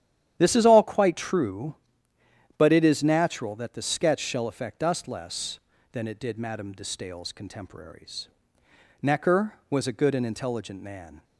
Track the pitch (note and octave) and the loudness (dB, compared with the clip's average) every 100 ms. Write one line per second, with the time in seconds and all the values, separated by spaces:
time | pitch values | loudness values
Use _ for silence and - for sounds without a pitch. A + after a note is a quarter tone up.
0 | _ _ _ _ F3 A#3+ A3+ A3 G3+ - | _ _ _ _ 2 6 8 8 6 2
1 | G3 - - F#3 A2+ F#2+ D3 - _ _ | 2 0 -4 -2 -2 -4 -10 -12 _ _
2 | _ _ _ _ _ _ D3+ D#3+ D#3+ C#3+ | _ _ _ _ _ _ 6 6 6 4
3 | D3 D#3 E3+ - A2+ G#2+ A#2 - - - | 2 2 0 -4 -10 -10 -10 -10 -8 0
4 | E3 C#3 - B2+ A#2 - A2+ _ D#3+ F3 | 0 0 -4 -4 -6 -8 -12 _ -4 -4
5 | - G#2 E2+ - - - _ _ _ B2+ | -8 -12 -10 -10 -10 -12 _ _ _ -8
6 | A2 G#2 B2+ A2 A2+ A2 G2+ F#2+ G2 - | -8 -6 -8 -6 -8 -8 -10 -12 -12 -10
7 | F#2+ F2 E2+ - G2 - F#2 - E2+ - | -10 -12 -14 -14 -14 -14 -14 -16 -18 -20
8 | - - - _ _ _ _ _ _ _ | -16 -16 -16 _ _ _ _ _ _ _
9 | C3+ D3 - F#3 G#3+ - _ C#3 C3 A2 | -2 0 2 2 0 -8 _ -4 -2 0
10 | C#3+ C3+ A#2+ G#2+ C3 A#2 G2+ G2 G2+ G2 | 0 2 -4 -6 -6 -6 -10 -14 -14 -16
11 | E2 D2+ _ | -16 -20 _